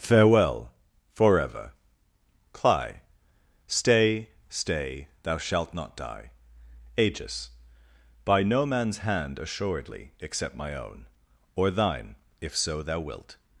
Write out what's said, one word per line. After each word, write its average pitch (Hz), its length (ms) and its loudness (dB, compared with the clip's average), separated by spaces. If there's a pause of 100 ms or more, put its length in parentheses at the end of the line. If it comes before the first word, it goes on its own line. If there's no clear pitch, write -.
Farewell... 107 680 6 (420)
forever! 69 600 2 (800)
Cly. 64 480 0 (680)
Stay, 110 640 2 (200)
stay... 71 580 -6 (140)
Thou 82 160 -4
shalt 85 380 -4
not 82 200 -10
die. 55 360 -14 (680)
Aegis. - 540 -2 (760)
By 98 160 4
no 117 240 2
man's 120 320 -4
hand 85 400 -4
Assuredly, 73 840 -8
except - 360 -8
my 73 180 -8
own: 55 320 -12 (500)
or 95 140 2
thine, 80 460 -2 (260)
If 80 160 -8
so 78 240 -4
thou 80 180 -4
wilt. 73 380 -12 (240)